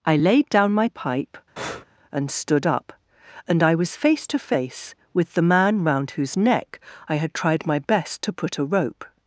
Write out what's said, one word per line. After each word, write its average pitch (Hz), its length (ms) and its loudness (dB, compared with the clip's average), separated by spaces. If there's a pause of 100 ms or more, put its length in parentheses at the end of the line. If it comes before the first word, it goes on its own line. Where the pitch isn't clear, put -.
I 156 140 2
laid 196 320 4
down 202 240 4
my 214 160 2
pipe, - 480 -6 (720)
and 139 220 -4
stood - 340 0
up, - 280 -2 (560)
and 170 120 4
I 165 140 4
was 170 220 -4
face 302 300 0
to 285 120 -2
face - 560 -6 (160)
with 170 220 0
the 170 80 2
man 185 420 4
round 139 280 0
whose 139 260 -4
neck 214 420 0 (300)
I 156 60 0
had 156 180 -4
tried 160 320 0
my 147 140 0
best - 420 -2
to 202 100 -4
put - 260 -6
a 147 60 -2
rope. 165 400 -2 (240)